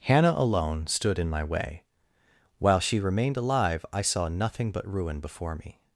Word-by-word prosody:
Hannah 155 +6 +7
alone 80 -9 0
stood 75 - +1
in 85 -2 -1
my 75 -1 -2
way. 80 +1 -5 0.7
While 100 -2 +5
she 110 +5 +1
remained 110 +8 0
alive 120 - +1
I 100 - -1
saw 90 -3 +1
nothing 110 +6 -3
but 100 0 -7
ruin 85 -6 -4
before 80 +2 -8
me. - - -15
95 Hz, 170 wpm, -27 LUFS, 80-115 Hz, 0.7 s, Hannah